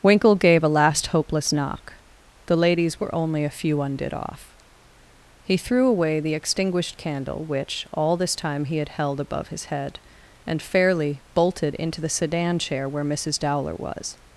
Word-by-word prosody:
Winkle 205 +2 +8
gave 170 -4 +6
a 155 - +5
last 150 0 +4
hopeless 155 -3 +1
knock; 145 -2 -3 0.5
the 170 - +3
ladies 170 -1 +2
were - - -4
only 160 -2 -1
a 145 - -1
few 150 0 -1
undid 140 -1 -4
off. - - -10 1.0
He 190 - +2
threw 250 +6 +3
away 160 -8 +2
the 155 0 -2
extinguished 180 +2 -1
candle, 145 -2 -6
which, 140 -3 -4
all 155 +3 +1
this 180 -1 0
time 150 -3 -4
he 155 +2 -3
had 150 -1 -2
held 145 -2 -4
above 145 - -6
his - - -8
head, - - -6 0.5
and 155 -2 -3
fairly 170 -7 +2
bolted 170 -4 +1
into 165 0 -5
the 160 0 -4
sedan 170 +1 0
chair 135 -3 -3
where 145 +1 -4
Missus 150 +1 -1
Dowler 145 -2 -2
was. - - -8
155 Hz, 170 wpm, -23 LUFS, 145-170 Hz, 1.0 s, Winkle